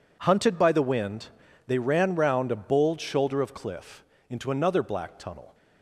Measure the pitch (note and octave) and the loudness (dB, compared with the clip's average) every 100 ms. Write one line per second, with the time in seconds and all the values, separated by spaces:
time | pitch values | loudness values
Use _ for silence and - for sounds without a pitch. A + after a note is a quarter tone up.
0 | _ _ - G3 A#3 E3+ E3+ D#3+ C3 B2+ | _ _ 2 4 2 4 4 4 2 0
1 | G2+ A2 - - - _ - B2+ A#2+ D#3+ | -2 -8 -14 -20 -20 _ -4 -2 2 2
2 | F#3+ F3 D3+ C3 B2+ A2 - C#3 D3+ D#3+ | 2 2 2 2 -2 -6 0 2 2 0
3 | - C#3+ C#3 C#3 C3 - A2+ F2 - - | -4 -2 0 -2 -4 -6 -10 -10 -14 -20
4 | _ _ _ A#2+ B2+ C3+ E3+ F3+ A2+ G2 | _ _ _ -8 -6 -2 0 0 -2 -6
5 | E2 - G2+ D#2 A1+ _ _ _ | -6 -12 -14 -14 -18 _ _ _